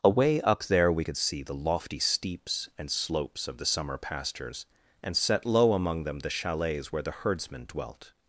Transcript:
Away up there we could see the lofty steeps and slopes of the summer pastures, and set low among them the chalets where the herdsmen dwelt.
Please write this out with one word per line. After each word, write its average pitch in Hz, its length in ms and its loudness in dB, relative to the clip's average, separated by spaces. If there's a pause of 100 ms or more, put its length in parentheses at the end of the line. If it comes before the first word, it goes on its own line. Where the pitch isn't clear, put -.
Away 135 380 6
up - 220 2
there 87 280 6
we 80 140 0
could 76 140 -6
see - 260 -4
the 71 140 -6
lofty 80 420 -2
steeps - 680 -4 (100)
and 76 100 -8
slopes - 600 -2
of 65 100 -10
the - 60 -8
summer 69 320 -2
pastures, 69 680 -8 (380)
and 90 140 -4
set - 300 2
low 117 280 6
among 85 300 2
them 73 160 -4
the 73 120 -4
chalets 80 600 -2
where 76 120 -2
the 73 100 -4
herdsmen 76 540 -4
dwelt. - 440 -8 (180)